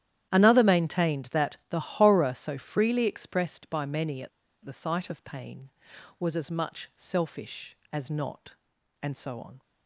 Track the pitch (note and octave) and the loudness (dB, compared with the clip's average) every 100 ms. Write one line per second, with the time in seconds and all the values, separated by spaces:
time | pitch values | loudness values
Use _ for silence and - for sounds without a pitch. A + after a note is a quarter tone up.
0 | _ _ _ F#3 G#3 A#3+ A3 F3 E3 - | _ _ _ 6 8 8 6 4 2 0
1 | E3+ C#3+ - D#3 C#3+ - _ E3 - - | 0 0 -2 0 0 -4 _ -8 -8 6
2 | G#3+ G3 C3+ B2+ - C#3 - - A3+ A#3+ | 6 8 2 -2 -8 -8 -4 0 2 2
3 | A#3 - - F#3 F3 - - D#3 C#3+ D3+ | -2 -4 -4 -4 -4 -8 -6 -4 -2 -2
4 | D#3+ C3 - _ _ _ G#3 - E3 E3+ | -4 -6 -12 _ _ _ -16 -8 -4 -4
5 | - E3 - C#3 B2 B2+ C3+ _ _ - | -4 -12 -10 -12 -12 -14 -18 _ _ -20
6 | - _ F3 D#3+ C#3+ E3 D#3+ - - _ | -20 _ -4 -4 -4 -4 -4 -8 -18 _
7 | - F3+ D#3+ - - - - _ _ D3+ | -4 -2 -2 -6 -12 -14 -16 _ _ -8
8 | C3+ D3+ C#3 - - _ _ _ _ _ | -6 -4 -6 -8 -20 _ _ _ _ _
9 | D3 C3+ C#3 A#2 - C3 _ _ | -8 -8 -10 -10 -12 -20 _ _